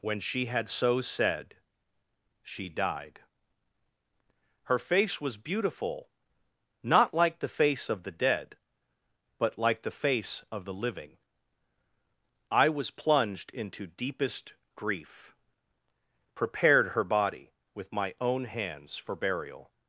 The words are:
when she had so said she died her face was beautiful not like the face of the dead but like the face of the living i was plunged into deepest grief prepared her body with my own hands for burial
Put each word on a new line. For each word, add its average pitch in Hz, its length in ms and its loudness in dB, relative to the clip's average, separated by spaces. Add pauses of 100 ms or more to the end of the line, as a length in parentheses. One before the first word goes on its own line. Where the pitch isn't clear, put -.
when 104 180 -2
she 127 280 -4
had 117 200 -2
so 123 340 2
said 87 560 -2 (840)
she - 260 -10
died 76 520 -4 (1400)
her 123 160 2
face 196 420 0
was 127 160 -4
beautiful 117 720 -6 (760)
not 135 300 4
like 170 260 2
the 135 80 -2
face 147 440 0
of 95 140 -2
the 95 80 -6
dead 95 440 0 (840)
but - 200 0
like 113 240 0
the 107 100 -4
face - 580 -2
of 101 140 -6
the 95 100 -6
living 92 440 -6 (1300)
i 131 200 6
was 147 200 -2
plunged 117 640 0
into 104 320 -8
deepest 127 680 -6 (200)
grief - 640 -8 (1000)
prepared 127 540 4
her 104 160 0
body 95 480 0 (220)
with 98 180 -10
my 98 280 -2
own 127 260 0
hands 92 500 -8
for - 200 -8
burial 78 540 -4 (180)